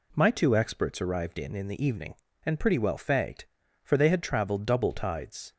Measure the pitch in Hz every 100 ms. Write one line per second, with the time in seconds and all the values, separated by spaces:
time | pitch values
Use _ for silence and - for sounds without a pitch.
0 | _ - 180 - 147 110 110 - 90 -
1 | 90 90 85 - 69 98 98 101 143 107
2 | 76 - _ _ - 156 226 156 104 73
3 | - 135 76 - - _ _ _ _ 139
4 | 151 165 - 117 98 101 107 123 104 -
5 | 101 82 64 - -